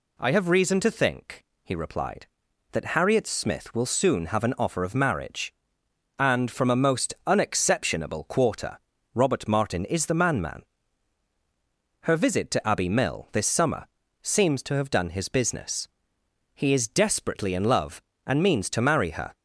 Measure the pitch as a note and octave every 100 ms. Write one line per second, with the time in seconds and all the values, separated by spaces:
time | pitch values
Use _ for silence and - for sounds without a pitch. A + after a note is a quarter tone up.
0 | _ _ B2+ F#3 F3 F#3 F#3 F#3+ A3 -
1 | G#2+ C2+ - - _ _ - F2 D#2 E2
2 | C2 G1+ - _ _ _ _ A2+ - D#3+
3 | F#3 A3 - - - D2+ - A2+ B2 -
4 | F#3+ G#2 E2 A2 A#2 B2+ A2 - F#2 A#2+
5 | C#3 D#2 C2+ - - _ _ _ _ _
6 | _ - C3+ B2 B2 - B2+ B2 C#3 B2+
7 | - - - G3 D#3+ - - F3+ - E2
8 | D2+ D#2 - - B2 F#2 - - _ _
9 | _ A2+ C3 B2 - G#2+ G#2 E2+ G2+ E3
10 | - E3 F3+ C3+ D#2 - _ _ _ _
11 | _ _ _ _ _ _ _ _ _ _
12 | - E3 B3+ F#3+ - - G#2+ G2+ F2+ A2
13 | G2+ G#1+ - G#2+ - - D#3+ - - _
14 | _ _ - - F#3 C3+ - C#3 C#3 G#2
15 | F2 F2+ - C3 A#2 - - - - _
16 | _ _ _ _ _ _ C#3+ C3+ A2+ -
17 | G#3 - - - G2 F2+ G#2 A#2+ D2+ -
18 | _ _ - C#3 G3 C3 F2+ - B2+ D#3
19 | F2 D#2 G1+ -